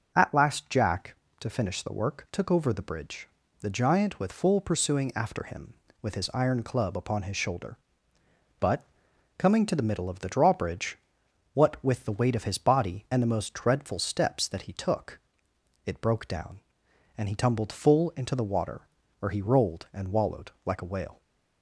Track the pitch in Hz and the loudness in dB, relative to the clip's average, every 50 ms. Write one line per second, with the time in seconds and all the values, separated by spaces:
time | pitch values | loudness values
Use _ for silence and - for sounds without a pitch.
0 | _ _ _ - - - - 143 143 147 - - _ _ - 131 113 92 85 - | _ _ _ 2 4 4 4 2 2 2 0 -6 _ _ 2 2 2 2 2 -2
1 | _ - - _ _ _ _ _ - - - - 110 92 - - - - 101 101 | _ -14 -20 _ _ _ _ _ -10 -6 -4 -2 -4 -2 -4 -8 -8 -8 -4 -2
2 | 104 139 - - - _ - - 190 - 180 175 156 131 104 - 90 - 87 78 | -2 -4 -4 -6 -20 _ -6 -6 0 2 0 2 2 0 -2 -2 -6 -8 -8 -10
3 | 73 - - - - _ _ _ _ _ _ _ - 104 98 - 123 135 165 196 | -8 -12 -14 -16 -16 _ _ _ _ _ _ _ -6 -6 -2 2 2 4 4 4
4 | 208 196 - - 98 92 - - - 185 202 196 190 - 170 - - - 147 139 | 2 -2 -2 -6 -8 -8 -4 0 2 2 2 2 0 -2 -2 0 0 0 0 0
5 | 135 131 - - 120 - - - - - - - - - - _ _ _ - _ | 0 -2 -2 -4 -4 -4 -4 -8 -8 -8 -10 -12 -14 -16 -18 _ _ _ -20 _
6 | - 107 - 104 92 - - 123 127 127 131 120 113 - - 127 107 92 87 92 | -8 -6 -4 -4 -6 -2 -2 0 2 2 2 0 -2 -2 0 0 0 0 -2 -6
7 | - - 107 104 95 104 98 - - 101 87 85 - - - _ _ _ _ _ | -4 -2 -2 -2 -2 -4 -4 -4 -4 -4 -4 -6 -8 -12 -14 _ _ _ _ _
8 | _ _ _ _ _ _ _ _ _ _ _ _ - 92 113 - - _ _ _ | _ _ _ _ _ _ _ _ _ _ _ _ 2 2 2 2 -2 _ _ _
9 | _ _ _ _ _ _ _ - - 190 214 226 208 214 180 151 113 110 104 92 | _ _ _ _ _ _ _ 2 4 4 6 4 4 2 0 0 2 0 0 -2
10 | 90 92 92 95 - 95 - 127 151 185 185 - 90 85 85 - - - - _ | -2 -6 -6 -6 -8 -4 2 4 4 4 4 4 -2 -4 -4 -6 -6 -8 -8 _
11 | _ _ _ _ _ _ _ _ _ _ _ 139 151 147 - - - 131 123 - | _ _ _ _ _ _ _ _ _ _ _ 4 4 4 4 -2 0 0 0 0
12 | - - 104 98 120 127 123 107 - 107 92 - _ 123 127 135 117 92 90 101 | -2 -6 -2 2 2 2 2 0 -2 -4 -4 2 _ 4 4 4 2 -2 -6 -8
13 | - _ 131 127 120 117 113 110 101 - _ - - 120 131 147 - - - 87 | -6 _ 0 2 2 2 0 0 -2 -6 _ 0 2 2 2 2 -2 -8 -6 -6
14 | - - - - 165 - - - - - - 95 - - 92 - - - - - | -6 -4 0 0 0 0 0 -4 -6 -4 -4 -8 -8 -10 -12 -6 -2 -2 -2 -2
15 | - - - - _ _ _ _ _ _ _ _ _ _ _ _ _ 101 90 - | -4 -18 -20 -20 _ _ _ _ _ _ _ _ _ _ _ _ _ -8 -8 -2
16 | - 113 117 107 - - 95 80 - - 95 98 _ _ _ _ _ _ _ _ | 0 0 0 0 -2 -6 -8 -8 -8 -12 -16 -20 _ _ _ _ _ _ _ _
17 | _ _ _ - 107 98 107 - - 123 117 107 107 101 - - - 147 151 156 | _ _ _ -6 -4 -4 -2 0 2 2 2 0 -2 -4 -6 2 6 6 6 6
18 | 170 165 - 135 127 - 143 127 113 98 98 90 82 - - - _ _ _ _ | 4 -2 -4 -6 -4 -4 -2 -2 -2 0 0 -2 -2 -2 -8 -12 _ _ _ _
19 | _ _ _ _ - 101 101 104 98 104 127 135 117 90 80 82 - _ - 98 | _ _ _ _ -4 -2 -2 -2 0 4 6 6 4 4 -2 -8 -16 _ -10 -8
20 | 98 92 98 110 107 92 - - - - _ _ _ 95 95 - - 87 98 95 | -6 -2 0 0 0 0 -2 -8 -14 -18 _ _ _ -4 -4 -4 -6 -8 -6 -6
21 | 78 - - _ _ _ _ _ _ _ _ _ | -6 -8 -12 _ _ _ _ _ _ _ _ _